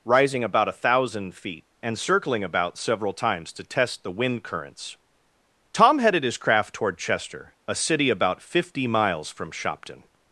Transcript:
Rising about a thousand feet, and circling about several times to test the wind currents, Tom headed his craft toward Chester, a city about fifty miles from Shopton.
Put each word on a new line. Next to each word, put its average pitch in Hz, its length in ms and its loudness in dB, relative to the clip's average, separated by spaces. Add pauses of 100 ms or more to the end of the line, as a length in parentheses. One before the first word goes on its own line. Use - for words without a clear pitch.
Rising 131 400 4
about 107 240 2
a 95 60 -2
thousand 117 640 0
feet, 85 300 -12 (160)
and 113 180 -6
circling 151 440 0
about 87 340 -2
several 104 360 -2
times 95 400 -2
to 95 100 -14
test - 400 -2
the 95 80 -8
wind 120 320 -2
currents, - 520 -12 (760)
Tom 254 260 6
headed 202 260 4
his 117 140 -2
craft 107 360 2
toward 98 240 -2
Chester, - 560 -6 (140)
a 104 80 -4
city 147 340 0
about 92 320 0
fifty 143 460 -2
miles 101 420 0
from 80 220 -12
Shopton. 73 520 -8 (280)